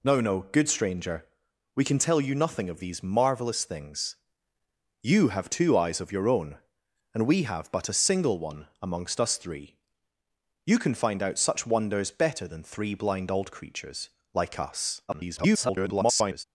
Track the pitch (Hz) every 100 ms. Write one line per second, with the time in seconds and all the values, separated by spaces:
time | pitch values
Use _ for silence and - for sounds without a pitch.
0 | 139 139 110 95 92 147 147 - 101 90
1 | 87 82 - _ _ _ _ - 135 139
2 | 160 165 135 139 160 - 92 82 92 85
3 | 92 107 131 123 120 113 - 80 73 76
4 | - - _ _ _ _ _ _ _ _
5 | 113 202 147 95 - - 175 104 85 85
6 | 87 98 107 120 76 71 _ _ _ _
7 | _ 113 113 190 127 85 - 92 - 98
8 | - 185 156 92 78 76 73 _ 95 85
9 | 87 - 117 - 90 73 73 _ _ _
10 | _ _ _ _ _ _ - 233 175 120
11 | 113 98 98 - - - 117 113 107 104
12 | 98 - 160 - 90 80 76 - 104 101
13 | 104 95 92 95 98 - 82 - 69 -
14 | - _ _ 90 87 - 71 - - -
15 | - 78 87 82 190 220 - 95 95 98
16 | 113 - 101 - -